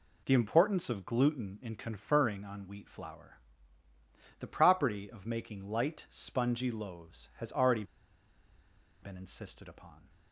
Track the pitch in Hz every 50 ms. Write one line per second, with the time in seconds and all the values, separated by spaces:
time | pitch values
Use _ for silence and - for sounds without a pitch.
0 | _ _ _ _ _ - 135 127 113 104 - 160 196 214 202 180 - - 113 101
1 | 92 - 117 120 135 151 156 139 107 95 95 104 - 117 113 - - 117 107 101
2 | - - 151 151 139 113 101 98 101 101 101 101 98 90 101 101 - - - -
3 | 87 80 80 82 80 78 - - _ - - _ - _ - _ _ - _ _
4 | _ _ _ _ - - - _ - - - - 156 175 185 180 151 120 104 101
5 | 98 - 135 101 92 113 117 117 - - 110 98 98 98 107 113 127 151 160 -
6 | - _ - - - - - 131 120 123 120 117 127 127 113 107 107 98 90 85
7 | 82 82 - - - - _ - 123 - - 151 127 127 120 110 104 - _ _
8 | _ _ _ _ _ _ _ _ _ _ - - _ _ _ - _ _ _ _
9 | - 101 95 92 92 - - - 107 - - - 95 82 85 - - 85 78 -
10 | - - - _ _ _